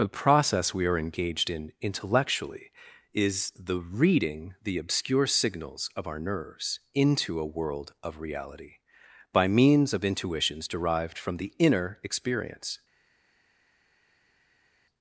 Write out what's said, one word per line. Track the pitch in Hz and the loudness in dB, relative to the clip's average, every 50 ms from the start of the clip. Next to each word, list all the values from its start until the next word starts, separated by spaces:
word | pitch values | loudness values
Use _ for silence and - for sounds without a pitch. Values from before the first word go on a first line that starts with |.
The | 110 98 | -2 -2
process | - - - 139 143 147 143 - - 92 87 - - | -4 0 4 6 6 6 6 4 2 0 0 0 0
we | 95 90 | 0 2
are | 87 87 | 2 2
engaged | 82 78 80 82 - 87 87 82 - - - | 2 0 -2 -4 -4 -4 -2 -2 -2 -4 -4
in | 85 80 78 78 _ _ | -4 -6 -8 -10 _ _
intellectually | - 104 95 - - 95 107 127 139 - - - - 71 - - - - _ - - - - - _ _ _ | -6 -6 -6 -6 -2 2 2 2 2 2 -4 -4 -4 -10 -10 -14 -16 -18 _ -20 -20 -20 -20 -20 _ _ _
is | 107 101 101 95 95 - - | 0 0 0 0 -2 -6 -8
the | _ - 92 87 92 | _ -10 -6 -4 -4
reading | 90 85 85 92 110 147 185 185 139 - 78 76 78 80 95 92 _ _ | -4 -4 -6 0 2 4 4 4 4 2 0 -6 -8 -12 -12 -14 _ _
the | 104 90 82 | -4 -4 -4
obscure | 78 - - - - - 131 135 139 | -4 -2 -4 -4 -2 0 0 0 2
signals | 127 - - - 110 92 82 78 69 67 - - - _ | 2 0 0 0 0 -2 -4 -10 -10 -10 -10 -12 -8 _
of | - 87 | -8 -6
our | 85 76 | -6 -6
nerves | 78 80 95 101 90 73 - - - - - - - _ _ _ | -4 -4 -4 -4 -4 -6 -10 -12 -10 -8 -8 -8 -10 _ _ _
into | 139 139 143 143 139 - - 85 80 | 2 4 4 4 2 0 -4 -4 -4
a | 78 | -4
world | 78 78 82 80 76 73 71 - - _ _ | -4 -4 -4 -4 -4 -4 -6 -8 -12 _ _
of | - 85 78 | -12 -12 -10
reality, | 78 78 78 71 71 69 71 71 73 73 73 - _ _ _ _ _ - - - - - _ | -8 -10 -8 -8 -8 -8 -10 -14 -16 -18 -20 -20 _ _ _ _ _ -20 -20 -20 -20 -20 _
by | - 98 92 | 4 4 4
means | 95 101 117 131 143 147 147 143 131 113 | 6 6 8 8 8 8 6 4 2 0
of | 92 98 | 0 0
intuitions | 98 98 - - 92 82 76 - - 76 78 78 | -2 -2 -2 -4 -4 -2 -2 -2 -2 -4 -6 -8
derived | - - 85 85 85 82 82 82 82 - - | -6 -4 -2 0 0 0 0 -2 -4 -8 -8
from | - 95 90 | -6 -6 -4
the | 82 90 101 _ - | -4 -6 -8 _ 2
inner | 165 160 120 92 90 92 101 _ | 4 4 4 4 0 -4 -8 _
experience. | - 98 - - _ 123 123 113 90 80 - - - - - - _ _ _ _ _ _ _ _ _ _ _ _ _ _ _ _ _ _ _ _ _ _ _ _ _ _ _ _ _ _ _ _ _ _ _ _ _ _ _ _ _ _ _ _ | -10 -8 -8 -4 _ -4 -4 -4 -4 -8 -12 -12 -12 -12 -12 -12 _ _ _ _ _ _ _ _ _ _ _ _ _ _ _ _ _ _ _ _ _ _ _ _ _ _ _ _ _ _ _ _ _ _ _ _ _ _ _ _ _ _ _ _